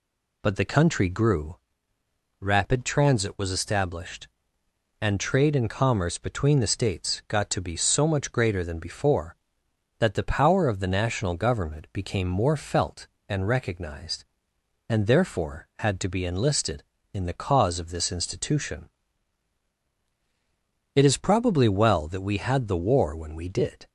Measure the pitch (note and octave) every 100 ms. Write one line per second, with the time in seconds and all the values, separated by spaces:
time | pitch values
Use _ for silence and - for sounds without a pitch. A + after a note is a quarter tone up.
0 | _ _ _ _ G#2+ G2 G2 C#3 E3 -
1 | F#2 F#2 A2+ F2 D2+ - _ _ _ _
2 | _ _ _ _ G2 G2+ G2+ B2+ - -
3 | C#3+ B2 G2 - F#2+ F#2 - G2+ F#2 E2+
4 | E2+ - - _ _ _ _ _ _ _
5 | G#2+ G2+ - C3+ D3+ D3 A2+ - C3+ A2
6 | E2+ - F#2+ - C#3+ D3 G#2 - A#2 E2+
7 | - - _ G#2+ G#2 - F2 E2 - -
8 | D#3 D3+ - - A2+ F#2+ E2+ E2+ E2+ -
9 | D3 A#2 D#2+ - _ _ _ _ _ _
10 | A2+ A#2 - - D3 F#3+ D3+ G2 F#2+ F#2
11 | A#2 - F#2+ E2 A2+ A#2 D#2+ D#2 - -
12 | - G2+ F2+ F#2 B2+ D3+ - D#3+ D#2+ -
13 | - _ _ G2 F#2+ B2+ - F2+ E2 D2
14 | D#2+ - - _ _ _ _ _ - A2+
15 | G2+ C#3+ F#3 - D2+ D#2 - - A2 F#2
16 | F#2+ F#2 F2+ F2+ C3+ C#3+ - D2+ _ _
17 | _ G2+ F2+ - - C#3 F#2+ E2+ E2 E2+
18 | - F2+ - F2+ - D3 - - - _
19 | _ _ _ _ _ _ _ _ _ _
20 | _ _ _ _ _ _ _ _ _ -
21 | C#3 - - G#3+ A#3+ D#3+ A#2 F#2+ A2 F2+
22 | D#2 F#2+ G2 G2+ A2+ C3+ A2 F2 F2+ C3
23 | F#2 D#2+ D#2 D#2 F2 A#2+ - - -